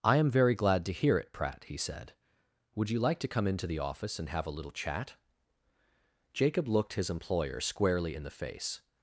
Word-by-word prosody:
"I 125 +6 +7
am 150 -2 +5
very 125 -1 +6
glad 95 -4 +4
to 95 - -1
hear 80 - +4
it, - - -12
Pratt," - - -5
he - - -9
said. - - -5 0.6
"Would 110 0 -1
you 115 +1 +1
like 160 +8 +2
to 135 - -2
come 120 -5 0
into 95 -1 -1
the 80 -2 -3
office 70 +9 -4
and 80 - -6
have 80 -1 -3
a 75 - -6
little 75 -2 -9
chat?" - - -5 1.2
Jacob 150 +3 +2
looked 110 -1 +2
his 95 -3 -1
employer 85 -1 -2
squarely 90 -5 +1
in 75 - -9
the 70 - -9
face. - - -6
100 Hz, 205 wpm, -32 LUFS, 80-120 Hz, 1.2 s, I